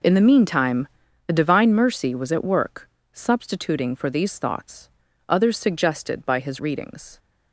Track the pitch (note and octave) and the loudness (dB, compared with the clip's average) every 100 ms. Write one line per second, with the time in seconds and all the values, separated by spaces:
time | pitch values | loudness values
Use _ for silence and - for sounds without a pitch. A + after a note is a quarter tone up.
0 | F3+ F#3+ A3 C#4 G3+ D3 B2+ B2 C#3+ _ | 4 4 6 6 4 2 0 0 -4 _
1 | _ _ - E3 D#3 F#3 A3+ G#3+ B3 - | _ _ -2 0 4 4 4 4 0 0
2 | C3 B2+ C3 D#3+ F#3 F#3 - - - _ | -6 -4 -4 -4 0 -2 -2 -8 -20 _
3 | _ - - A#3+ - G3+ - D3 B2 C3 | _ -8 -2 -2 -2 -8 -4 -4 -4 -4
4 | C#3 C#3 G3 - B2+ - - - - _ | -4 -2 -4 -4 -6 -6 -12 -20 -20 _
5 | _ _ - F#3+ A3+ A3 G#3 E3 E3+ D#3 | _ _ -2 2 2 0 -4 0 -2 -2
6 | - - - B2+ C3+ C3 D3+ C#3 - - | -8 -8 -4 -4 -4 -6 -6 -6 -10 -18
7 | - - _ _ _ | -20 -20 _ _ _